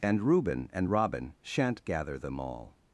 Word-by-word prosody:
And 105 0 +3
Reuben 135 - +3
and 95 0 0
Robin 105 - +1
shan't 125 -5 0
gather - - -3
them 70 0 -7
all. 65 -1 -9
100 Hz, 165 wpm, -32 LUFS, 65-110 Hz, -, And